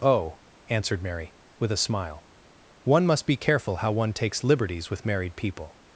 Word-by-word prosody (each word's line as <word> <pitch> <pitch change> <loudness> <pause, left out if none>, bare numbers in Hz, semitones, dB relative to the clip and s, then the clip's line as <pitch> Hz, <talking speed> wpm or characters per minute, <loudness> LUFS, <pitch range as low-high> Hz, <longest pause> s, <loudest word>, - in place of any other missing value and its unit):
"Oh!" 130 - +3 0.3
answered 105 -4 -1
Mary, 85 -4 -7 0.2
with 115 -1 0
a 105 - -1
smile, 90 -5 -1 0.6
"one 155 +7 +5
must 155 -6 +3
be 145 -3 +3
careful 115 -10 +1
how 110 - +2
one 110 0 0
takes 105 +3 -2
liberties 105 - +2
with 100 - -7
married 95 -5 -2
people. 100 -4 -7
110 Hz, 170 wpm, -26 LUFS, 90-125 Hz, 0.6 s, one